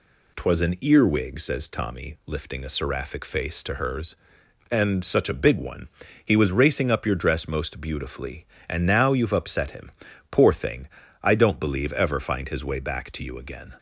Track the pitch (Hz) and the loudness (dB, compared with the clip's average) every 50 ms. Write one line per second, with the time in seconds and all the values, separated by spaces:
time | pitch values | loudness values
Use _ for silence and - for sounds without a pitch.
0 | _ _ _ _ _ _ _ - - 98 87 82 87 85 90 - - 147 147 147 | _ _ _ _ _ _ _ -4 0 2 2 2 2 0 -2 -2 2 6 6 8
1 | 123 92 73 67 64 64 65 67 - - 64 64 - - - - 62 57 60 64 | 8 6 2 0 -2 -4 -6 -6 -4 -4 -4 -4 -6 -6 -6 -6 -6 -6 -8 -10
2 | 67 71 78 _ _ - 76 71 - - 67 67 67 64 - - 76 71 69 67 | -12 -12 -14 _ _ -8 -8 -8 -8 -8 -10 -10 -6 -4 -4 -2 -2 -2 -4 -4
3 | 67 - - 71 - - - 71 67 71 - - - - 67 67 69 64 67 73 | -6 -8 -10 -10 -10 -6 -4 -4 -4 -4 -6 -6 -6 -6 -6 -4 -4 -4 -4 -6
4 | 85 - - _ _ _ _ _ _ _ _ _ _ _ 120 110 104 104 98 92 | -8 -10 -12 _ _ _ _ _ _ _ _ _ _ _ 0 0 2 2 2 0
5 | 87 - - 104 - - 67 65 - 151 131 85 64 60 - - - - _ _ | -2 0 0 0 0 0 -4 4 4 4 4 4 -2 -8 -10 -12 -14 -18 _ _
6 | - - - - _ - 107 107 107 92 90 110 131 156 147 - 135 127 113 - | -20 -20 -20 -20 _ 2 4 4 4 4 6 4 4 4 4 2 0 0 0 0
7 | - 110 98 85 90 85 80 80 - - 80 78 76 - - 73 73 78 78 71 | 0 -2 0 2 2 2 2 2 -2 -4 -4 -4 -4 -4 -8 -8 -6 -6 -6 -6
8 | 69 67 - - 64 65 64 82 - _ _ - - - 87 85 87 90 101 110 | -6 -10 -10 -10 -10 -10 -10 -14 -20 _ _ -20 -10 -6 -2 0 2 4 4 4
9 | 127 135 135 127 117 101 104 87 - - - - 76 - - - - - _ _ | 4 4 4 2 2 2 0 0 0 0 -2 -2 -2 -4 -8 -14 -16 -18 _ _
10 | - - - - _ _ - - 139 104 - - - 53 57 65 64 - - - | -20 -20 -20 -20 _ _ 6 8 8 8 8 4 -4 -6 -6 -8 -14 -16 -20 -20
11 | - - _ _ - 98 107 101 117 107 80 65 - 73 71 69 71 71 - 67 | -20 -20 _ _ 2 2 4 6 6 4 4 0 -4 -2 -2 -2 -4 -4 0 0
12 | 92 78 73 69 - - 69 67 67 69 73 65 71 69 69 69 65 71 65 64 | 0 0 0 -4 -2 -4 -4 -4 -4 -6 -6 -6 -4 -4 -6 -4 -4 -6 -6 -6
13 | - - - - 67 62 62 62 62 62 62 58 - - - - | -8 -10 -12 -10 -10 -10 -12 -12 -12 -14 -14 -14 -16 -18 -20 -20